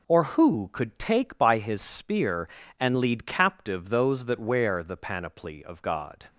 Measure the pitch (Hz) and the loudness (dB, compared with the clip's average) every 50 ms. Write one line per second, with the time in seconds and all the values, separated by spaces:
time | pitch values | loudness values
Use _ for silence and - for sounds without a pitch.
0 | _ - 165 170 156 - - - 330 294 165 110 98 90 - - 123 113 _ _ | _ 4 4 4 4 4 4 4 4 4 4 2 -4 -6 -4 -4 -4 -4 _ _
1 | - - 226 240 269 - - _ 131 113 113 113 101 113 107 101 - - - - | -2 0 0 0 0 -4 0 _ 4 4 4 4 0 -4 -6 -6 -6 -10 -10 -12
2 | - - 208 214 151 104 87 85 85 - - - - - - _ 127 127 127 127 | -6 -4 -2 0 0 0 -2 -4 -6 -8 -12 -20 -20 -20 -6 _ 0 0 2 2
3 | 123 123 120 110 - - - - 185 196 - _ _ 110 95 90 87 98 113 120 | 2 0 0 -2 -4 -8 0 2 2 0 0 _ _ -6 -6 -6 -4 -2 0 2
4 | 127 135 139 127 123 120 123 113 113 110 123 123 120 107 95 87 82 82 90 - | 2 2 0 -2 -2 -4 -4 -4 -2 -2 0 0 2 0 0 -2 -4 -8 -10 -10
5 | - - 101 90 87 82 _ - - 82 78 73 - - 87 82 - 98 82 78 | -8 -8 -6 -6 -6 -10 _ -12 -12 -12 -12 -12 -16 -18 -18 -8 -4 -4 -4 -4
6 | 73 73 - _ - - _ | -6 -12 -16 _ -20 -20 _